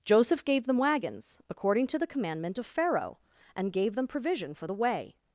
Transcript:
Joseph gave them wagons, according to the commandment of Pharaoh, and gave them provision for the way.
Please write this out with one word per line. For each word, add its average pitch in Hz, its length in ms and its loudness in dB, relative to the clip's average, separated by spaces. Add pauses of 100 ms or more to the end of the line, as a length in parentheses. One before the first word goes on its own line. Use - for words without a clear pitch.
Joseph 233 400 6
gave 269 220 2
them 254 140 2
wagons, 254 720 -2
according 214 380 2
to 311 100 -2
the 330 100 0
commandment 170 500 -4
of - 80 -8
Pharaoh, 302 520 -2 (380)
and 185 160 -2
gave 196 240 0
them 262 100 -2
provision 240 480 -4
for 160 140 -10
the 180 80 -6
way. 202 420 -4 (180)